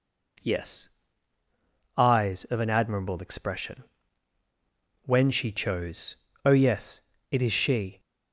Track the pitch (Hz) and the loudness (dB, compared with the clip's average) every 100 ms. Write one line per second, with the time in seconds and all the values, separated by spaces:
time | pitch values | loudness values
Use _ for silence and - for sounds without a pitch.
0 | _ _ _ _ - - - - - _ | _ _ _ _ -4 -2 -4 -10 -12 _
1 | _ _ _ _ _ _ _ _ _ - | _ _ _ _ _ _ _ _ _ 2
2 | 123 117 101 92 - 117 113 110 110 101 | 4 4 2 -4 -6 -2 0 0 0 -4
3 | 95 90 90 - 101 92 - - - _ | -4 -6 -6 -6 -4 -6 -10 -14 -20 _
4 | _ _ _ _ _ _ _ _ _ _ | _ _ _ _ _ _ _ _ _ _
5 | - 127 135 127 117 101 113 90 85 - | 0 2 4 0 -4 -4 -4 -4 -4 -6
6 | - - _ _ 143 139 131 104 - - | -6 -8 _ _ 4 6 4 2 -4 -6
7 | _ _ _ 131 123 - - 123 95 - | _ _ _ -2 0 0 0 0 -4 -12
8 | _ _ _ | _ _ _